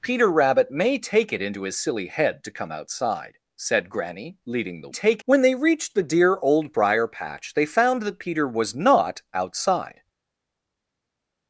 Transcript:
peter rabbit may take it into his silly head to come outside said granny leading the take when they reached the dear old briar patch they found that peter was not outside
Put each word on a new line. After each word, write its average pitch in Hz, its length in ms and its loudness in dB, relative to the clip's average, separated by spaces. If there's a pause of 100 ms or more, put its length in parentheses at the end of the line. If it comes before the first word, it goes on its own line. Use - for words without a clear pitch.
peter 240 300 2
rabbit 147 400 4
may 202 260 0
take 220 340 0
it 95 120 -2
into 101 200 -4
his 95 140 -4
silly 110 300 -4
head 131 380 -2
to 110 60 -10
come 87 200 -8
outside 78 680 -6 (180)
said 101 320 -2
granny 98 600 -8
leading 95 340 -6
the 71 80 -16
take 214 360 0
when 269 160 4
they 262 140 4
reached 311 400 -2
the 196 80 0
dear 175 380 4
old 151 340 0
briar 110 340 2
patch - 460 -12
they 151 100 2
found 240 380 0
that 202 160 -8
peter 156 280 -4
was 110 280 -4
not 131 480 2 (100)
outside 95 680 -4 (1500)